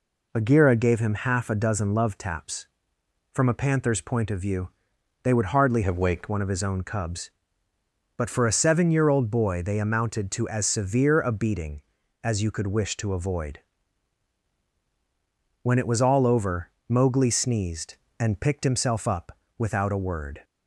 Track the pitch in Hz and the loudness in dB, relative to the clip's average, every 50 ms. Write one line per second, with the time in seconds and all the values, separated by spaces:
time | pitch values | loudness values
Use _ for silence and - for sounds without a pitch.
0 | _ _ _ _ _ _ _ 117 110 107 139 156 151 135 120 113 120 117 120 107 | _ _ _ _ _ _ _ -2 2 4 6 8 8 8 6 6 4 2 2 2
1 | 113 107 107 - - 135 123 123 - - 110 104 110 110 107 98 107 101 101 110 | 2 -2 -2 -2 -2 -2 -2 -2 0 -2 -2 0 0 0 0 0 0 0 0 0
2 | 117 117 101 _ - 101 82 76 _ - - - - _ _ _ _ _ _ _ | 0 -2 -4 _ -8 -8 -8 -8 _ -12 -14 -14 -14 _ _ _ _ _ _ _
3 | _ _ _ _ _ _ _ - 131 123 113 - 131 139 139 131 - 127 113 - | _ _ _ _ _ _ _ 0 0 0 0 0 0 0 0 0 0 0 -2 -2
4 | - - 131 117 110 98 107 92 92 101 95 92 92 - _ _ _ _ _ _ | -4 -4 -4 -2 -2 -2 -4 -6 -4 -4 -4 -4 -4 -8 _ _ _ _ _ _
5 | _ _ _ _ _ 127 127 120 107 92 135 139 139 131 117 117 98 95 90 87 | _ _ _ _ _ 2 2 2 2 2 4 4 4 4 4 2 2 0 0 2
6 | 92 92 87 - - - 104 101 101 95 98 87 101 98 95 92 92 - - 104 | 2 2 2 0 -4 -6 -4 -2 -2 -2 -2 -2 -2 -2 -2 -4 -4 -6 -6 -6
7 | 90 82 87 - - - _ _ _ _ _ _ _ _ _ _ _ _ _ _ | -6 -6 -8 -10 -12 -16 _ _ _ _ _ _ _ _ _ _ _ _ _ _
8 | _ _ _ - 120 - - 131 120 113 104 - - 160 160 165 180 165 160 160 | _ _ _ -6 -6 -4 0 0 0 2 2 2 2 2 2 4 2 2 4 4
9 | 156 151 139 139 127 107 107 120 110 98 90 87 85 101 101 107 104 107 113 113 | 4 4 4 2 0 0 0 0 0 0 0 -2 -2 -2 -2 -2 0 0 0 0
10 | 117 113 - 113 101 95 - - 113 - 107 110 98 - - 113 101 95 101 123 | -2 -2 -4 -6 -6 -6 -4 -4 -4 -4 -4 -4 -2 -2 -2 -2 -4 -2 0 2
11 | 135 147 151 160 - 123 113 101 113 107 104 87 80 76 73 73 _ _ _ _ | 2 4 2 2 2 0 -2 -2 -2 -2 -2 -4 -6 -8 -10 -14 _ _ _ _
12 | _ _ _ _ - 117 113 98 107 110 - - 101 101 95 110 101 - - - | _ _ _ _ -4 -4 -2 0 -2 -2 -2 -2 -4 -2 -2 -2 -2 -2 -6 -6
13 | - 101 95 90 85 98 92 85 78 73 71 - _ _ _ _ _ _ _ _ | -4 -4 -4 -4 -4 -4 -4 -4 -6 -8 -10 -16 _ _ _ _ _ _ _ _
14 | _ _ _ _ _ _ _ _ _ _ _ _ _ _ _ _ _ _ _ _ | _ _ _ _ _ _ _ _ _ _ _ _ _ _ _ _ _ _ _ _
15 | _ _ _ _ _ _ _ _ _ _ _ _ _ 120 123 127 110 107 120 107 | _ _ _ _ _ _ _ _ _ _ _ _ _ 2 2 2 2 0 0 2
16 | 131 127 135 139 127 120 120 120 101 98 87 87 85 _ _ _ _ - 117 123 | 2 4 4 4 4 4 2 2 2 -2 -4 -4 -6 _ _ _ _ -2 2 2
17 | 131 135 120 135 135 120 113 - - 127 120 110 95 87 82 80 - - - _ | 4 4 4 2 2 2 0 0 -2 -2 -2 -2 -2 -4 -6 -10 -12 -14 -16 _
18 | _ _ _ _ 117 110 104 - - 147 143 _ - 139 127 - - 123 117 104 | _ _ _ _ -2 -2 -2 0 -2 -2 -2 _ -2 -2 -2 0 -2 -2 -2 -2
19 | - 120 98 95 - - - _ _ _ _ - 120 104 - 101 98 101 101 98 | -2 -4 -4 -4 -6 -14 -20 _ _ _ _ -6 -4 -2 0 -2 0 0 -2 -2
20 | 95 92 87 80 73 71 76 - - _ _ _ _ | -2 -4 -4 -6 -6 -10 -12 -16 -18 _ _ _ _